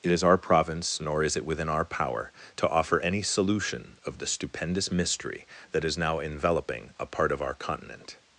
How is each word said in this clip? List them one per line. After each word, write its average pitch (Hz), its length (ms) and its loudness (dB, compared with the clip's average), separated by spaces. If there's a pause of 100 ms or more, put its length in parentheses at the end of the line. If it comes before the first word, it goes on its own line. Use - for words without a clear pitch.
It 87 60 2
is 87 140 4
our 90 140 8
province 82 600 2
nor 76 240 0
is 76 140 0
it - 80 -4
within 80 240 -2
our 80 160 0
power 62 480 -4 (220)
to - 120 0
offer 80 340 2
any 95 220 0
solution - 840 0
of - 140 -8
the - 80 -6
stupendous 90 640 -2
mystery - 560 -2 (260)
that 80 120 2
is 78 140 0
now 80 220 0
enveloping 76 800 -2
a - 80 -4
part - 280 0
of 69 80 -2
our 65 120 -2
continent. - 640 -10 (220)